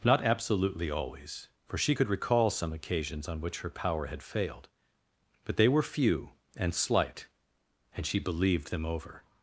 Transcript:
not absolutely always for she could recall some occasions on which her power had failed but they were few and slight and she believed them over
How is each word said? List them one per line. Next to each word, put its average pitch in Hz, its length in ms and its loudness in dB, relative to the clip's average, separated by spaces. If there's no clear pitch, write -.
not 123 200 6
absolutely 95 640 0
always - 580 -6
for - 100 -6
she - 180 2
could 127 160 2
recall 110 420 2
some 82 220 -4
occasions 80 540 -4
on 80 140 -6
which 82 200 -6
her 87 80 -8
power 80 380 -2
had 71 160 -10
failed - 460 -6
but 101 120 -4
they 107 120 8
were 147 140 4
few 113 480 0
and 87 160 0
slight - 540 0
and 85 120 -4
she 101 120 0
believed 85 520 0
them 80 140 -4
over 82 380 -6